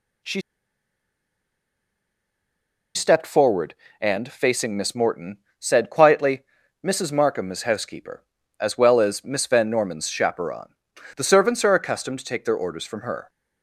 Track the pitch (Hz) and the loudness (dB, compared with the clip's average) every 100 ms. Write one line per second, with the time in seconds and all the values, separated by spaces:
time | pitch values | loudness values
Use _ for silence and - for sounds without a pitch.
0 | _ _ - 196 - _ _ _ _ _ | _ _ -8 -8 -8 _ _ _ _ _
1 | _ _ _ _ _ _ _ _ _ _ | _ _ _ _ _ _ _ _ _ _
2 | _ _ _ _ _ _ _ _ _ - | _ _ _ _ _ _ _ _ _ -6
3 | - 160 - 160 135 95 76 - - _ | 2 2 4 4 4 2 -4 -10 -20 _
4 | 107 98 131 - 131 123 120 101 98 120 | -2 -2 -6 -2 0 0 -4 -4 -6 -2
5 | 117 - 87 104 _ _ - 127 - - | -2 -2 -12 -16 _ _ 0 0 0 6
6 | 151 147 143 131 _ _ _ _ 170 190 | 6 6 0 -2 _ _ _ _ -6 -4
7 | 175 143 147 - 95 90 120 104 - - | -2 0 0 0 -8 -6 -2 -2 -4 -12
8 | - - _ _ _ _ 107 - 120 123 | -14 -18 _ _ _ _ -6 4 6 6
9 | 104 101 113 139 - 123 110 113 101 80 | 2 -2 -8 -8 0 2 2 -2 -2 -6
10 | - - 95 - 82 57 - _ _ - | -8 -2 -2 -2 -8 -8 -16 _ _ -20
11 | - - 135 190 196 240 208 185 - 117 | -20 -8 4 4 4 0 2 0 0 -6
12 | - 131 - 120 - 110 90 80 - 107 | -6 -10 -8 -6 -4 -2 -4 -8 -12 -10
13 | 120 73 - _ _ _ | -8 -10 -10 _ _ _